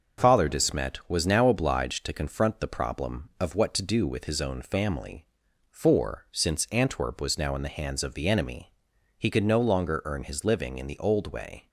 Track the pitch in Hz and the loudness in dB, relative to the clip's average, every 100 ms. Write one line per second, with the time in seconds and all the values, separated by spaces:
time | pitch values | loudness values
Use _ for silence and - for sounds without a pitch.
0 | _ - 123 127 78 69 - 73 65 - | _ 4 6 6 4 0 -2 -2 -4 -8
1 | - 85 82 104 127 95 78 65 65 - | -4 0 4 6 6 4 2 0 -2 -6
2 | - - 76 - 110 - 71 - 60 - | -8 -6 -6 0 0 0 -6 -4 -4 -2
3 | 64 64 - _ 87 90 107 - 95 113 | -6 -6 -12 _ -2 0 0 0 0 0
4 | 80 64 - 76 69 65 - 98 104 73 | 0 -4 -6 -4 -4 -6 -4 -2 0 -4
5 | 95 - _ _ _ _ _ - 165 113 | -6 -16 _ _ _ _ _ 0 4 4
6 | 52 - _ - 85 76 - 113 127 - | 2 -8 _ -2 -2 0 -2 0 0 -2
7 | 62 - 69 - 73 69 71 - 71 69 | -6 -4 -4 -2 -2 -2 -6 -6 -6 -4
8 | 71 69 78 107 65 62 - _ _ _ | -6 -2 0 0 0 -8 -16 _ _ _
9 | _ _ 113 107 104 113 120 95 82 78 | _ _ 0 2 4 2 4 2 2 -2
10 | - 71 67 69 101 110 64 65 67 69 | -2 -6 -6 -4 0 0 -2 -6 -8 -2
11 | 101 107 - 60 50 - _ | 0 0 0 -8 -10 -16 _